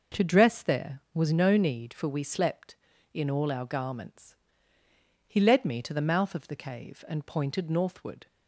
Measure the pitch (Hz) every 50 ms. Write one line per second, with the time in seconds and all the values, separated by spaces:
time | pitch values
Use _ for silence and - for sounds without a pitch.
0 | _ _ - - 196 160 175 190 220 240 - - - - 143 123 - - 135 135
1 | _ _ _ 160 165 151 160 165 180 190 202 214 190 156 123 117 117 120 - -
2 | - 151 139 147 139 - - - 180 156 - _ - - - _ _ _ _ _
3 | _ _ _ - 151 143 139 143 151 147 135 123 127 123 151 135 131 131 131 117
4 | 98 - _ - - - _ _ _ _ _ _ _ _ _ _ _ _ _ _
5 | _ _ _ _ _ _ - 208 196 214 247 269 - 160 120 120 120 - 151 147
6 | 147 156 165 180 196 185 - 156 - - 147 - - 139 123 117 - - - -
7 | - - 156 151 - - - 160 143 139 - 190 175 156 160 170 185 180 - -
8 | - - - - - _ _ _ _